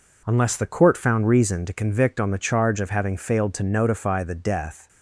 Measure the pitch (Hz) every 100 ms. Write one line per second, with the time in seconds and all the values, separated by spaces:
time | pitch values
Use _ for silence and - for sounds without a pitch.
0 | _ _ - 120 120 - 107 - 175 -
1 | 123 113 107 123 104 87 87 - 107 104
2 | 127 - 101 95 - 113 113 104 95 107
3 | 98 95 - 113 104 - 95 107 113 107
4 | 101 95 87 85 104 92 78 - - _